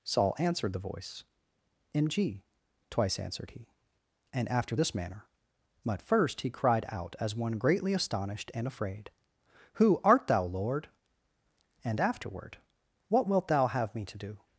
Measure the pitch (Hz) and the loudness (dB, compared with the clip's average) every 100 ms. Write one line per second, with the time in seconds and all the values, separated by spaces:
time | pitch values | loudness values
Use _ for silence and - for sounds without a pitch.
0 | - - 98 - 175 170 107 95 95 - | 0 2 2 2 -2 0 -2 -4 -6 -8
1 | - - - _ _ _ _ _ _ 151 | -10 -16 -20 _ _ _ _ _ _ -2
2 | 156 202 180 101 _ _ _ _ _ - | 0 0 -2 -4 _ _ _ _ _ 0
3 | 98 - 92 - - - - _ _ _ | 0 0 -6 -8 -12 -14 -20 _ _ _
4 | _ _ _ 123 113 123 - 113 127 98 | _ _ _ -4 0 0 0 0 0 -2
5 | 87 98 - _ _ _ _ _ 117 101 | -6 -10 -18 _ _ _ _ _ -6 -6
6 | - 226 156 - 127 - 131 113 - 98 | 0 2 2 0 -8 0 2 2 0 -8
7 | 85 - 110 107 113 113 123 190 190 190 | -8 -4 -4 -2 -4 0 2 2 0 -2
8 | - 104 98 107 - 123 123 - 101 101 | -2 -4 -4 -8 -8 -6 -6 -4 -6 -6
9 | 104 _ _ _ _ _ - - 220 175 | -16 _ _ _ _ _ -20 4 4 6
10 | 196 262 - 107 90 92 107 143 - _ | 6 6 6 2 2 -2 -2 -2 -6 _
11 | _ _ _ _ _ _ _ _ 123 107 | _ _ _ _ _ _ _ _ -4 0
12 | 196 - - 95 - - _ _ _ _ | 0 0 -8 -10 -14 -20 _ _ _ _
13 | _ 226 190 196 - 147 127 127 110 117 | _ 2 4 2 4 4 4 2 -2 -4
14 | 101 101 101 104 _ | -8 -8 -10 -10 _